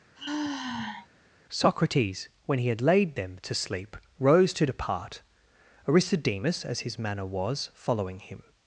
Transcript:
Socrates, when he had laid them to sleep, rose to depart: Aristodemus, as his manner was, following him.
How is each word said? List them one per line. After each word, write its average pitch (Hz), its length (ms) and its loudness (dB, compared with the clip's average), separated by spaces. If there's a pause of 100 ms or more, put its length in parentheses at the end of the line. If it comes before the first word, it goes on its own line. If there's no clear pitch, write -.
(1500)
Socrates, 139 760 0 (160)
when 139 140 0
he 123 100 0
had 117 140 0
laid 170 340 4
them 92 280 -8
to - 120 -6
sleep, - 420 -6 (220)
rose 170 340 6
to 165 120 2
depart: 107 600 -4 (640)
Aristodemus, 143 760 2
as - 180 -6
his - 160 -8
manner 101 280 -4
was, 95 480 -4
following 98 460 -2
him. - 240 -16 (240)